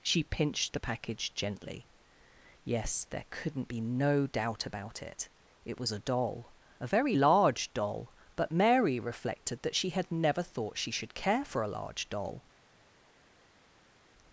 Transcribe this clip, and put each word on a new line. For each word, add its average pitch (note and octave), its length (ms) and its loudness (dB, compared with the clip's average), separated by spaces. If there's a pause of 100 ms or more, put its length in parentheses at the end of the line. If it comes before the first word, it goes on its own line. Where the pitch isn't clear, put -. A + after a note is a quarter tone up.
She E3 200 2
pinched - 500 -2
the C#3+ 60 -4
package - 560 -6
gently. - 520 -6 (760)
Yes, - 480 -2
there - 200 -6
couldn't - 360 -4
be A#2 140 -6
no C#3 460 4
doubt A2+ 380 -2
about G#2 380 -8
it. - 260 -10 (360)
It A#2 160 -8
was B2 100 -2
a G#2 80 -4
doll, B2 540 -2 (280)
a B2+ 60 -4
very A#3 300 2
large D3+ 600 6
doll; A2 380 -2 (240)
but - 140 0
Mary G3 480 6
reflected A#2 640 -4
that - 140 -2
she F#3 140 0
had F#3 200 -2
never E3 320 2
thought A2+ 360 -4
she - 120 -4
should - 240 -6
care A#3 300 0
for - 180 -2
a G#2+ 60 -2
large G#2+ 420 -6
doll. G#2+ 320 -4 (1900)